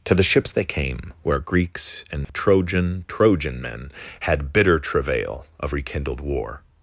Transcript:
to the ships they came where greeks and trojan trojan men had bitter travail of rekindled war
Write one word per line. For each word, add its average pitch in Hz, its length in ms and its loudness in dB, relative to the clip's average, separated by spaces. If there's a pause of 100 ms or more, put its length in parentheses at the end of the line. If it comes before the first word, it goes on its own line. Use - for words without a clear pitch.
to 95 100 4
the 92 80 4
ships - 280 4
they 110 120 0
came 67 580 -6
where 73 160 0
greeks - 720 -2
and 71 220 -6
trojan 90 720 2
trojan 78 540 2
men 62 300 -12 (300)
had 73 300 0
bitter 92 280 6
travail 65 680 -2 (140)
of 71 160 -4
rekindled 69 480 -4
war 65 420 -4 (200)